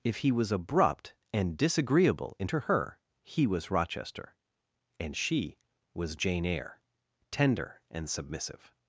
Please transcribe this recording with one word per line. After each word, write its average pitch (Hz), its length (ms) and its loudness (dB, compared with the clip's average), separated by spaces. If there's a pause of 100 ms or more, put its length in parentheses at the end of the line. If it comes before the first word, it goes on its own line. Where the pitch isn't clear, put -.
If 117 140 0
he 139 140 2
was 117 200 2
abrupt 98 600 0 (180)
and 90 260 0
disagreeable 139 800 2
in 98 80 -2
to 147 160 -2
her, - 400 -2 (240)
he 147 240 0
was 90 240 -2
Rochester; - 640 -4 (640)
and 113 160 -4
she 107 420 -4 (340)
was 82 240 -4
Jane 87 300 0
Eyre, 82 340 -4 (520)
tender 135 580 0
and 80 180 -6
submissive. - 640 -8 (160)